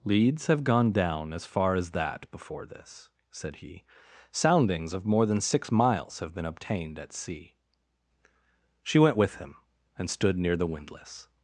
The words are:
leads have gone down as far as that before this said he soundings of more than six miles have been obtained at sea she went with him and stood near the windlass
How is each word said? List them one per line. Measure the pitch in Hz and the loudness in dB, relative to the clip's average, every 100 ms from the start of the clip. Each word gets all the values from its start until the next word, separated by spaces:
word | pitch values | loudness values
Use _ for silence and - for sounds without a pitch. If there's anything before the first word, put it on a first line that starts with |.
leads | 101 101 117 151 - | 2 2 2 0 0
have | 151 | 0
gone | 131 120 120 | 2 4 4
down | 101 87 78 78 | 2 0 -2 -6
as | 82 | -8
far | - - 95 | -6 0 2
as | 92 87 | 0 -2
that | 82 78 - - | -4 -4 -6 -14
before | 85 - 73 | -18 -12 -12
this | - - - - - _ _ | -12 -18 -20 -20 -20 _ _
said | - 76 73 | -10 -10 -10
he | 71 - _ - - - _ | -16 -18 _ -20 -20 -20 _
soundings | - 156 175 110 85 80 | 0 4 6 4 2 -4
of | 92 | -4
more | 104 107 | 2 2
than | 110 107 | 4 2
six | - 147 - | 0 -2 2
miles | 110 123 98 - - | 2 4 2 -6 -10
have | 82 | -10
been | 87 | -6
obtained | 82 78 - 101 80 76 | -8 -8 -6 -6 -4 -10
at | 73 | -14
sea | - - 78 82 _ _ _ _ _ _ _ _ _ _ _ _ _ | -14 -12 -12 -14 _ _ _ _ _ _ _ _ _ _ _ _ _
she | - 156 | 2 6
went | 156 107 | 6 6
with | 101 - | 0 0
him | 69 - _ _ _ - | -16 -16 _ _ _ -8
and | 87 | -8
stood | - 101 90 | 0 0 2
near | 87 87 | 0 0
the | 85 | -2
windlass | 78 73 - - - - _ | -4 -12 -18 -20 -20 -20 _